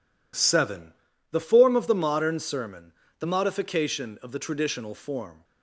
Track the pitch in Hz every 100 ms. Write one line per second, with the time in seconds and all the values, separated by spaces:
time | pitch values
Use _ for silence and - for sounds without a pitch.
0 | _ _ _ - - 165 120 92 82 _
1 | _ _ _ 156 - 233 254 247 196 202
2 | 156 151 156 160 - 139 110 90 85 _
3 | _ _ 170 185 196 190 190 175 151 -
4 | 117 104 127 131 - 147 151 - 110 104
5 | - 135 95 80 _ _